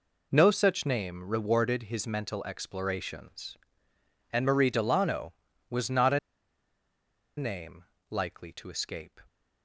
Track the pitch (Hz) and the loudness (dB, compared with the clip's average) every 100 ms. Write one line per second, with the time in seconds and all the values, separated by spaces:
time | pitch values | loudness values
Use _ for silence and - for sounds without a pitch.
0 | _ _ _ 139 190 202 196 - 147 120 | _ _ _ 6 6 8 2 2 -2 -2
1 | 92 87 92 113 104 117 113 123 104 113 | -2 -8 -4 -4 2 2 4 0 -4 -6
2 | - 107 107 104 - - - 95 95 95 | -4 -4 -4 -6 -6 -10 -8 -4 -2 -4
3 | - - 80 - - - _ _ _ _ | -6 -12 -14 -16 -16 -16 _ _ _ _
4 | _ _ _ 123 131 139 131 120 107 160 | _ _ _ 0 2 4 4 2 2 2
5 | 190 76 80 _ _ _ _ 123 113 131 | 2 -2 -8 _ _ _ _ -4 0 2
6 | 131 135 _ _ _ _ _ _ _ _ | 2 2 _ _ _ _ _ _ _ _
7 | _ _ _ - 131 95 80 80 - _ | _ _ _ -8 -6 -6 -10 -16 -20 _
8 | _ 107 92 - 85 - 92 85 - 87 | _ -4 -4 -6 -14 -12 -10 -8 -6 -8
9 | 78 - - _ _ _ | -10 -20 -20 _ _ _